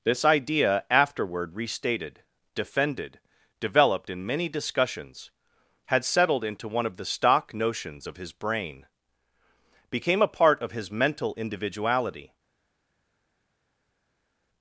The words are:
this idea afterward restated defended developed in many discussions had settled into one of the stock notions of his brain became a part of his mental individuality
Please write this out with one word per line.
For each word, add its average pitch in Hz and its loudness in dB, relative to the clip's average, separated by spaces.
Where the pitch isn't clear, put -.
this 120 0
idea 139 4
afterward 90 2
restated 110 -6
defended 113 -2
developed 110 2
in 92 -8
many 160 -4
discussions 127 -4
had 131 0
settled 160 2
into 107 -8
one 117 -2
of 98 -6
the 95 -10
stock 131 2
notions 107 -4
of 78 -10
his 87 -12
brain 95 -6
became 175 0
a 196 4
part 156 4
of 104 -6
his 104 -8
mental 123 0
individuality 104 -4